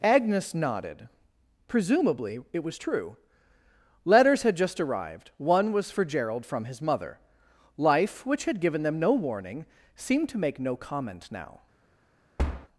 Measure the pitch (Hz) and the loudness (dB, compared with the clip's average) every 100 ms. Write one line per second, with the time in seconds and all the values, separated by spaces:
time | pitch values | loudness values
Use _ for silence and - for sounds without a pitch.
0 | 202 269 220 202 - 165 147 104 90 73 | 6 4 4 0 -2 -2 -2 -2 -8 -12
1 | 117 _ _ _ _ _ _ 240 180 294 | -18 _ _ _ _ _ _ 0 2 4
2 | 262 127 107 113 - 170 160 - - 180 | 4 0 -4 -8 -6 -6 -6 -6 -4 -4
3 | 87 110 _ _ _ _ _ _ _ _ | -4 -14 _ _ _ _ _ _ _ _
4 | 170 220 262 277 233 170 185 - 151 107 | 6 8 8 4 2 2 -2 0 -2 -2
5 | 80 80 - _ 143 180 214 202 190 - | -4 -12 -18 _ 2 4 4 0 -2 -4
6 | 165 147 113 120 117 127 117 131 156 127 | -2 -2 -2 -4 -6 -6 -6 -6 -2 -2
7 | 78 - _ _ _ _ _ - 151 147 | -4 -14 _ _ _ _ _ 0 4 4
8 | 170 - 254 285 - 220 170 151 151 160 | 2 -4 -4 -2 -2 -2 -2 0 -2 0
9 | 170 269 147 104 92 127 160 _ _ - | 2 2 0 -6 -8 -12 -14 _ _ -18
10 | - 269 330 220 156 131 131 127 - 143 | -2 0 0 -2 -2 -2 -4 -4 -6 -6
11 | 120 90 - 101 76 - _ _ _ _ | -6 -10 -12 -12 -12 -18 _ _ _ _
12 | _ _ _ - - - - | _ _ _ -4 -4 -4 -16